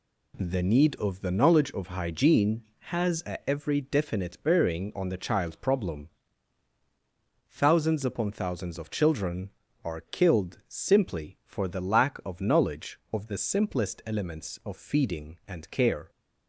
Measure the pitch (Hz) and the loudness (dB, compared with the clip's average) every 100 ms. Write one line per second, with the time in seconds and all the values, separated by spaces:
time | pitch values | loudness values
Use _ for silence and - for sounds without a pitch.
0 | _ _ _ - 90 90 90 117 151 - | _ _ _ -6 -2 0 2 4 4 2
1 | 104 92 92 92 143 160 139 107 90 90 | -4 -2 -2 2 4 4 2 -6 -6 -6
2 | 87 80 143 143 104 113 _ _ - 170 | -6 2 4 4 2 -2 _ _ -8 -2
3 | 180 165 - 98 - 147 147 143 131 143 | -2 -4 -6 -6 -4 -2 0 -2 2 0
4 | - 104 90 - 151 180 107 82 101 98 | 0 -2 -2 -2 2 4 4 2 -4 -4
5 | 95 90 - 107 87 - - 135 98 73 | -4 -4 0 0 0 -2 -2 0 -2 -6
6 | 76 _ _ _ _ _ _ _ _ _ | -12 _ _ _ _ _ _ _ _ _
7 | _ _ _ _ _ - 143 165 156 160 | _ _ _ _ _ 0 2 4 2 0
8 | 131 123 104 - 92 90 87 82 78 - | -2 -2 -4 -2 -6 -4 -6 -8 -10 2
9 | 156 131 92 87 98 _ _ _ 85 82 | 2 2 -2 -4 -8 _ _ _ -8 -8
10 | _ - 180 117 90 - _ - - 208 | _ 2 4 4 0 -10 _ -12 2 4
11 | - 87 78 - _ - 95 92 92 110 | 4 -6 -8 -16 _ -4 -4 -2 2 2
12 | 139 - - 87 98 156 95 76 - - | 2 -2 -12 -4 2 2 2 -4 -12 -16
13 | _ 107 107 101 - 196 208 135 101 - | _ -8 -4 -6 -2 -2 0 0 -2 -4
14 | - 107 90 80 - - - 92 - 151 | -6 -4 -4 -8 -12 -12 -12 -12 -2 0
15 | 120 80 76 85 - 87 - - 123 78 | 0 -4 -8 -16 -12 -12 -8 0 0 0
16 | - _ _ _ | -10 _ _ _